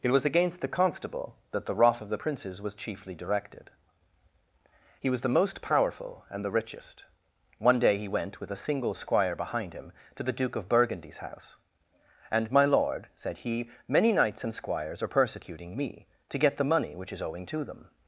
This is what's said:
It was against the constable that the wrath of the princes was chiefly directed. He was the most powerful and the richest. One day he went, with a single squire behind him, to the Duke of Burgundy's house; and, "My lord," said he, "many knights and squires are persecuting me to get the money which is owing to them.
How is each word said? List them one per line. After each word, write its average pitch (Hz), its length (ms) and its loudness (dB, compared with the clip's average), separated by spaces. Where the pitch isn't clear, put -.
It 123 100 0
was 135 140 4
against 170 360 2
the 135 60 -2
constable - 680 -2
that 104 160 -4
the 104 80 -2
wrath 117 260 6
of 104 80 -12
the 104 80 0
princes 101 460 -6
was 101 140 -4
chiefly 95 400 -10
directed. 98 560 -4
He 135 80 0
was 127 140 0
the 123 80 2
most 175 320 2
powerful 104 680 0
and 101 140 -6
the 101 60 -2
richest. - 560 -6
One 123 220 4
day 107 160 6
he 104 120 -4
went, 95 320 -4
with 95 100 -8
a 98 60 -4
single 123 360 -2
squire 95 420 0
behind 90 380 -4
him, 80 200 -12
to 127 80 -4
the 127 80 0
Duke 127 240 -2
of 95 120 -4
Burgundy's 110 500 2
house; - 400 -12
and, 110 220 0
"My 139 140 6
lord," 101 500 2
said - 320 -8
he, 117 240 -4
"many 190 260 4
knights 127 300 2
and 117 100 -2
squires 80 480 -4
are - 140 -4
persecuting 90 600 0
me - 320 -6
to 135 140 0
get 143 140 4
the 139 140 2
money 135 260 0
which 92 160 -8
is 92 100 -6
owing 87 240 -6
to 156 160 -4
them. - 280 -10